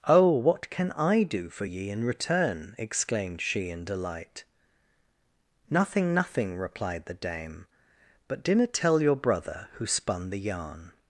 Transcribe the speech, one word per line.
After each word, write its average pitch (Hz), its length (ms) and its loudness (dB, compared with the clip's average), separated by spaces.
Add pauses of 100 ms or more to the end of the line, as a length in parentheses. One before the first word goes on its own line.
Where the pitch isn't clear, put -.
"Oh, 180 240 8
what 147 400 2
can 180 220 -2
I 196 280 2
do 107 300 -2
for - 140 -6
ye 95 280 -6
in 110 140 -2
return?" 120 720 -2
exclaimed 98 640 -4
she, 92 300 -4
in 85 160 -8
delight. 90 580 -6 (1300)
"Nothing 185 420 2
nothing," 113 460 -2
replied 90 480 -6
the - 80 -10
dame; 82 500 -8 (640)
"but - 160 -8
dinna 220 220 4
tell 165 340 2
your 147 160 4
brother 113 600 -2
who 113 100 -6
spun 92 420 -2
the 98 100 -6
yarn." 85 540 -6 (180)